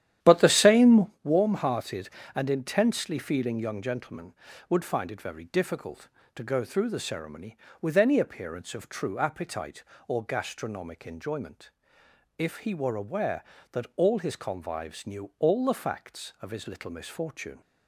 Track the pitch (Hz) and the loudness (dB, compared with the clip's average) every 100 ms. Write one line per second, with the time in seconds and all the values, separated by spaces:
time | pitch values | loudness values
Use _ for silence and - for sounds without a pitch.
0 | _ _ - 170 165 - 208 226 247 226 | _ _ 8 10 8 8 8 10 10 10
1 | 185 _ 143 165 214 196 143 117 - 98 | 6 _ 2 2 2 0 0 -2 -4 -10
2 | 90 - - - 139 135 131 - 226 - | -10 -16 -10 -6 -2 -2 0 2 2 0
3 | - 147 - 143 120 113 110 104 123 123 | -6 -8 -2 -2 0 -2 -4 -6 -6 -6
4 | - 82 87 _ - - - 175 - 135 | -8 -14 -16 _ -20 -20 -2 0 0 -4
5 | 90 101 95 82 85 180 180 170 87 - | -4 -10 -10 -12 -4 -2 -2 -6 -10 -16
6 | - _ _ - 120 131 113 196 233 143 | -20 _ _ -14 -4 -2 0 -2 -2 -4
7 | - 90 78 76 101 - - - 165 160 | -6 -8 -10 -14 -16 -18 -20 -8 2 4
8 | 233 285 - - 87 85 - 113 - - | 6 4 2 -4 -10 -10 -10 -12 -12 -6
9 | 123 107 147 - 170 - 76 - - - | -6 -2 -4 -4 -8 -8 -10 -14 -20 -20
10 | - 123 107 123 - - 117 101 85 82 | -6 -6 -2 -6 -6 -10 -8 -8 -10 -12
11 | - 82 147 151 85 76 - _ _ _ | -14 -12 -8 -8 -10 -16 -20 _ _ _
12 | _ _ _ - 160 - 220 175 131 107 | _ _ _ -6 -6 -6 -8 -4 -4 -4
13 | 101 190 165 82 - - _ 127 120 - | -6 -4 -4 -4 -10 -20 _ -8 -6 2
14 | 180 226 165 - - 92 85 80 80 - | 2 2 -4 -6 -8 -8 -6 -8 -8 -12
15 | 110 101 101 _ 156 220 254 - - - | -10 -10 -12 _ 0 2 -2 -2 -4 -6
16 | - - - _ 98 107 110 95 95 85 | -12 -18 -18 _ -12 -10 -10 -12 -12 -12
17 | - - 165 - - 69 _ _ | -12 -8 -8 -8 -14 -16 _ _